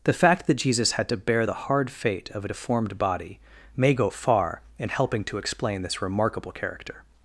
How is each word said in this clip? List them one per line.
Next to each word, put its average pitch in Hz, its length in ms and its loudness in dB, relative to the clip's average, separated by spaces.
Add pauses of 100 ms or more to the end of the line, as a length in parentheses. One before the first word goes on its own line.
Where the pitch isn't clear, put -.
The 143 100 4
fact 175 340 4
that 151 80 4
Jesus 120 380 0
had 110 160 -2
to 120 80 0
bear 113 280 2
the 101 240 -4
hard 139 220 2
fate - 400 -4
of 104 160 -8
a - 20 -6
deformed 104 540 -2
body 90 400 -2 (380)
may 135 160 4
go 117 160 2
far 98 500 4 (180)
in 110 120 -4
helping 120 360 0
to 104 120 -6
explain 101 440 -4
this - 200 -6
remarkable 101 500 -2
character. - 540 -10 (200)